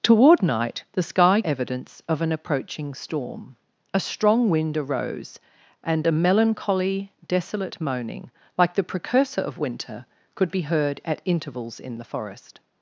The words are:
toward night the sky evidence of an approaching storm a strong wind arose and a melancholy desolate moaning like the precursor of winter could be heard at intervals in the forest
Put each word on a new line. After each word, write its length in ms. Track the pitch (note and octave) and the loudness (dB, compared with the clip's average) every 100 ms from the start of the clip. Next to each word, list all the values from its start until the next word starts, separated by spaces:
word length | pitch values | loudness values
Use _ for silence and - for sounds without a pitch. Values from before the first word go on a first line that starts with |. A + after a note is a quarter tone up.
toward 380 | - A3 C4+ E4+ | 6 8 8 8
night 420 | E3+ A2+ A#2+ - - | 4 0 -2 -6 -6
the 100 | - | -6
sky 380 | E3+ - F3+ G#3 | -2 4 4 4
evidence 580 | F3 C3 B2 B2+ - - - | 0 -2 -2 -4 -8 -16 -4
of 140 | D3+ | -2
an 100 | D#3+ | 0
approaching 600 | D#3+ - C#3+ G#3 - D3 | -2 -2 -4 -2 -8 -8
storm 640 | C#3 - D#3 B2 A#2 A#2 B2+ _ _ _ | -10 -6 -6 -6 -10 -14 -20 _ _ _
a 60 | F#3+ | -2
strong 500 | - - G#3+ A#3 A#3 | -2 2 4 4 4
wind 260 | D#3+ D#3+ D3+ | 2 2 -2
arose 600 | C3+ C3 A2+ - - - _ _ _ _ | -2 -4 -4 -6 -10 -18 _ _ _ _
and 240 | E3 D#3+ E3 | -2 0 2
a 60 | |
melancholy 1000 | D#3 F3 G3 A3+ A3 - F#3+ F#3 G3 G3 _ - | 2 4 4 2 0 -2 0 0 -2 -6 _ -2
desolate 520 | F3+ - G#3+ F#3 - | -2 -2 -6 -6 -4
moaning 520 | D3+ B2+ A#2 A#2+ B2 _ _ - | -4 -4 -4 -10 -12 _ _ 2
like 200 | F3 - | 2 2
the 80 | |
precursor 580 | F#3 F#3 - B3 C#4 - | -2 -8 0 0 2 -2
of 160 | C#3+ C3+ | -4 -4
winter 480 | C#3 A#2+ - A2 B2+ _ _ - | -4 -4 -10 -12 -14 _ _ -2
could 140 | F3+ | -2
be 120 | F#3+ | 0
heard 400 | D3 D#3+ D3 C#3+ | -2 0 0 -4
at 160 | - D#3 - | -6 -4 0
intervals 540 | E3+ D3 B2 A#2 - | -2 -2 -8 -8 -10
in 180 | C3 A#2 | -10 -10
the 60 | |
forest 560 | A#2 C3 G#2 G2 - - _ _ | -6 -6 -6 -10 -20 -20 _ _